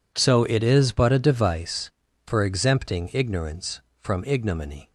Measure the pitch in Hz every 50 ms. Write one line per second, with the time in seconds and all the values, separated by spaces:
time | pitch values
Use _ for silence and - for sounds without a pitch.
0 | _ _ _ - - 143 127 120 120 - 113 107 113 117 131 143 139 123 - -
1 | 123 120 135 135 127 156 135 117 110 92 82 82 85 - - - - - _ _
2 | _ _ _ _ _ - 117 110 101 98 92 92 107 131 135 131 - - 98 87
3 | 85 87 - 131 135 117 98 87 80 76 78 87 - - - - _ _ _ _
4 | - - 101 90 - 135 143 131 110 107 87 80 76 73 73 71 - _